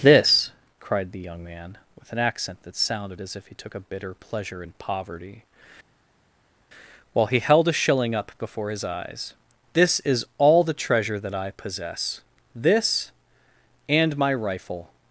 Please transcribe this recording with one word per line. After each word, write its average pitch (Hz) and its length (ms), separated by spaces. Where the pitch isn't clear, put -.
"This," 135 500
cried 95 320
the 95 80
young 85 240
man, 85 340
with - 160
an 113 60
accent 117 460
that 92 120
sounded 101 460
as 95 160
if 95 120
he 101 80
took - 200
a 101 60
bitter 95 320
pleasure 95 500
in 85 160
poverty, 95 640
while 113 140
he 123 140
held 160 280
a 165 60
shilling 123 420
up 104 240
before 107 300
his 104 160
eyes, - 480
"this 175 280
is 123 220
all 160 260
the 160 100
treasure 107 460
that 101 160
I 95 160
possess 92 720
this 175 560
and 156 280
my 139 160
rifle! 95 600